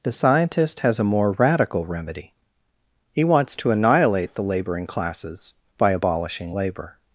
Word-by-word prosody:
The 125 - -3
scientist 160 +5 +3
has 115 -2 +2
a - - +1
more 105 -1 +1
radical 125 - +2
remedy; 80 -2 -10 0.8
he 155 - 0
wants 150 -5 +3
to 120 - 0
annihilate 105 -4 +2
the 105 - -4
laboring 90 -2 -4
classes - - -5 0.2
by 100 - +3
abolishing 85 0 -3
labor. 95 -2 -7
105 Hz, 145 wpm, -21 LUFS, 90-130 Hz, 0.8 s, scientist